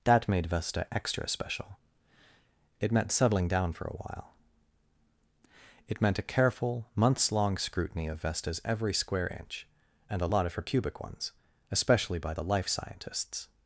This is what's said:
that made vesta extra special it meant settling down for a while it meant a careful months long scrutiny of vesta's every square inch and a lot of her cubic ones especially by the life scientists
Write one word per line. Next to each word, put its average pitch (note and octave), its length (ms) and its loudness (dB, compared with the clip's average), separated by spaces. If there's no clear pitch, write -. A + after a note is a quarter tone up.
that A#2+ 240 6
made F2 200 2
vesta E2+ 440 -2
extra - 360 -4
special - 500 -8
it A2 120 2
meant A2 200 4
settling G#2 360 4
down F2+ 260 2
for - 120 -10
a - 120 -6
while - 360 -10
it - 140 -4
meant G2+ 160 4
a - 60 -4
careful B2 720 0
months A#2+ 360 4
long G#2 260 2
scrutiny E2 500 -2
of D#2 140 -6
vesta's D#2+ 440 -4
every A2 280 0
square F2+ 340 0
inch - 400 -10
and F#2+ 120 -2
a F2 60 2
lot F#2 200 2
of E2+ 80 -4
her - 80 -4
cubic G2 380 -2
ones - 320 -10
especially G2+ 480 2
by D#2 140 -4
the D#2+ 120 -4
life F#2+ 240 0
scientists - 800 -8